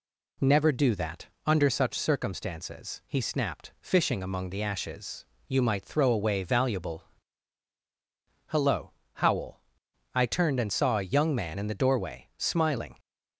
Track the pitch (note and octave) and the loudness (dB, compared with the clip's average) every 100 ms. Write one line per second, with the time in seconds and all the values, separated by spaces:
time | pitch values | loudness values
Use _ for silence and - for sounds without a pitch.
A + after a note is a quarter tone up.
0 | _ _ _ - C3+ D3 D3+ B2+ C#3 G2 | _ _ _ 0 4 6 4 4 2 2
1 | D#2+ D#2+ - _ - D#3 C#3 - B2+ - | -2 -6 -16 _ 0 4 4 2 -2 0
2 | - C#3+ G#2+ F#2 G2 E2 - - - - | -2 0 -2 -4 -6 -8 -10 -12 -14 -16
3 | _ C#3 - C#3 G2+ - - _ - F#3 | _ -4 -2 -4 -4 -6 -16 _ 2 2
4 | - A2 F#2 F#2+ F#2 G2 G#2 G2 - D#2 | 2 -2 -2 -4 -4 -4 -4 -4 -6 -10
5 | - - - _ _ C3 A#2+ G2+ - D#3 | -12 -14 -16 _ _ 0 2 0 -2 2
6 | C3+ A2 G#2+ G2+ F2+ B2 C3 G2+ E2+ D#2+ | 2 2 2 0 0 0 0 -4 -6 -8
7 | _ _ _ _ _ _ _ _ _ _ | _ _ _ _ _ _ _ _ _ _
8 | _ _ _ _ _ D#3 C#3 F#2+ - _ | _ _ _ _ _ 0 2 0 -4 _
9 | _ - - G2 C2+ - _ _ _ _ | _ 0 0 0 -4 -14 _ _ _ _
10 | _ B2+ B2+ - E3+ B2+ G#2+ - C3+ A2 | _ -2 0 2 0 2 -2 0 2 2
11 | F#2 C3+ D#3+ C3 E2+ E2 G#2 G#2 C3 C3 | 2 2 2 0 -2 -2 -4 0 0 0
12 | F2 - - _ - E3+ D#3 C#3+ D2 - | -2 -8 -18 _ -4 0 0 -2 -6 -12
13 | _ _ _ | _ _ _